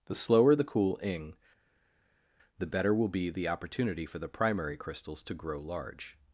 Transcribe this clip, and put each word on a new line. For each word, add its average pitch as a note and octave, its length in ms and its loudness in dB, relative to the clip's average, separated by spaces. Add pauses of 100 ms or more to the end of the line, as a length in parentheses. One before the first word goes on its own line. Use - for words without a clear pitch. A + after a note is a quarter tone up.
The - 100 -4
slower A#2+ 400 8
the C#3+ 80 0
cool G2+ 400 2
ing, E2 320 -6 (1200)
the F#2 80 -4
better F#2+ 280 0
will A2 140 2
be F2+ 200 -2
the E2+ 200 -4
opportunity E2+ 580 -4
for D#2+ 140 -10
the D#2 100 -8
primary F2 480 -2
crystals - 460 -10
to - 120 -8
grow D#2 240 -6
large. D2+ 600 -10 (160)